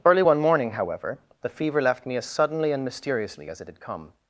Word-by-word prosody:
Early 180 +2 +7
one 155 -4 +6
morning, 155 -6 +3
however, 110 - -5 0.2
the - - -4
fever 150 -1 -1
left 125 0 +1
me 125 -1 -4
as 120 - -4
suddenly 155 0 0
and 140 -1 -3
mysteriously 105 - -5
as - - -12
it - - -13
had - - -19
come. 80 -1 -12
145 Hz, 225 wpm, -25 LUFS, 125-155 Hz, 0.2 s, Early